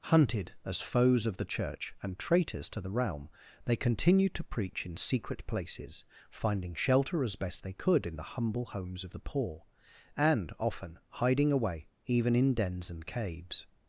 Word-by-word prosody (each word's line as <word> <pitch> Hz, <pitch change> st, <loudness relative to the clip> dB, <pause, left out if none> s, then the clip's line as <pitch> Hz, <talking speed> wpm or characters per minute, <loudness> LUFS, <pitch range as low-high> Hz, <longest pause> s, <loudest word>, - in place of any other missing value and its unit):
Hunted 120 Hz, -, +4 dB
as -, -, 0 dB
foes 125 Hz, -2 st, +4 dB
of 110 Hz, -5 st, -2 dB
the -, -, -3 dB
church -, -, -4 dB
and 95 Hz, -2 st, -6 dB
traitors 170 Hz, -, +1 dB
to 110 Hz, -, -6 dB
the 95 Hz, -, -7 dB
realm, 95 Hz, -10 st, -2 dB, 0.4 s
they 120 Hz, -, +3 dB
continued 175 Hz, -, +4 dB
to 170 Hz, -, -3 dB
preach 100 Hz, -, -4 dB
in 85 Hz, -2 st, -9 dB
secret 125 Hz, +3 st, +1 dB
places, -, -, -2 dB, 0.2 s
finding 95 Hz, -5 st, -3 dB
shelter 135 Hz, -, +3 dB
as 110 Hz, -6 st, 0 dB
best 95 Hz, 0 st, -1 dB
they 95 Hz, -, -7 dB
could 185 Hz, -, +2 dB
in 85 Hz, -2 st, -6 dB
the 80 Hz, -, -8 dB
humble 120 Hz, 0 st, -3 dB
homes 90 Hz, -3 st, -6 dB
of 95 Hz, -, -12 dB
the -, -, -10 dB
poor, 80 Hz, 0 st, -5 dB, 0.5 s
and 145 Hz, -, +3 dB
often 85 Hz, +1 st, -4 dB
hiding 130 Hz, +4 st, +3 dB
away 100 Hz, -, -1 dB, 0.2 s
even 120 Hz, -1 st, +3 dB
in 130 Hz, +2 st, +5 dB
dens 90 Hz, -5 st, -1 dB
and 80 Hz, -2 st, -10 dB
caves. 90 Hz, -6 st, -4 dB
110 Hz, 175 wpm, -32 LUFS, 90-130 Hz, 0.5 s, in